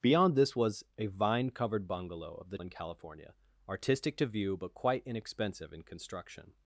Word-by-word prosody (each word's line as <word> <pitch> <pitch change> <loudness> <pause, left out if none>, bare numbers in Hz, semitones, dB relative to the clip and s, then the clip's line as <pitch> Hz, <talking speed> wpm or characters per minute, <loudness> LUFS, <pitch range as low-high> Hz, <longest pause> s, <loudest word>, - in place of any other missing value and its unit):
Beyond 165 +7 +8
this 140 0 +6
was 110 -3 +2
a 110 - -2
vine 110 +5 +2
covered 110 -6 -1
bungalow 90 -2 -6
of 90 - -15
the 100 - -6
in 90 - -8
California; 85 -2 -11 0.4
artistic 135 +2 +1
to 150 - +4
view 100 -5 -1
but 90 - -9
quite 125 0 +2
inexpensive 110 -4 -5
in - - -13
construction. - - -12
110 Hz, 170 wpm, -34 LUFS, 90-130 Hz, 0.4 s, Beyond